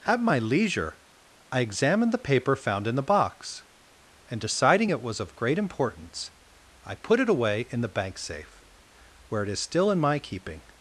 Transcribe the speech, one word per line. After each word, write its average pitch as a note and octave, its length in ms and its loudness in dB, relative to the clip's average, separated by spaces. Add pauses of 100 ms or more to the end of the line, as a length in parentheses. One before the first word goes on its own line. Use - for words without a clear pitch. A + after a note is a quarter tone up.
At A3+ 160 2
my A3+ 200 2
leisure A2+ 580 0 (540)
I C3 80 0
examined C#3+ 520 2
the A3 160 -4
paper C3+ 280 4
found G2+ 320 -2
in A#2 80 -2
the C3+ 80 0
box - 640 0 (640)
and A2+ 100 -6
deciding F3 480 2
it C#3 140 -2
was A#2 180 -6
of F#2+ 160 -8
great C3 220 0
importance A#2+ 720 -6 (540)
I G2+ 100 -10
put A#3+ 240 2
it B3+ 80 2
away A#2 420 2
in A#2 120 -2
the A2 120 -4
bank F#2+ 240 -4
safe, - 460 -14 (640)
where G#2+ 160 -2
it G2+ 60 -4
is G2 100 -4
still F#3 320 0
in F#3+ 100 2
my D3 200 2
keeping. E2+ 480 -12 (140)